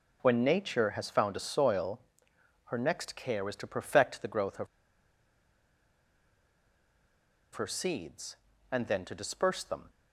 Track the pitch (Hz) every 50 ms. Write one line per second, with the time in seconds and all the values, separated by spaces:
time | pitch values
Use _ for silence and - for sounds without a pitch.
0 | _ _ _ _ - 131 120 117 120 135 165 202 196 - - 123 110 101 101 110
1 | 107 - - 127 110 101 95 - - - - - 143 127 104 92 85 92 107 -
2 | _ _ _ _ _ _ _ _ _ _ _ _ _ - 131 117 123 151 175 -
3 | - - - - - - 95 101 98 101 101 - - - - 123 - - - 147
4 | 131 - - - - 104 - 110 98 98 - - 101 - _ _ _ _ _ _
5 | _ _ _ _ _ _ _ _ _ _ _ _ _ _ _ _ _ _ _ _
6 | _ _ _ _ _ _ _ _ _ _ _ _ _ _ _ _ _ _ _ _
7 | _ _ _ _ _ _ _ _ _ _ - - 110 - - - - 185 165 104
8 | 82 87 - - - - - _ _ _ _ _ _ _ 131 123 117 - 107 92
9 | 92 - 104 - - - - _ - 185 185 - - - - 69 67 - _ _
10 | _ _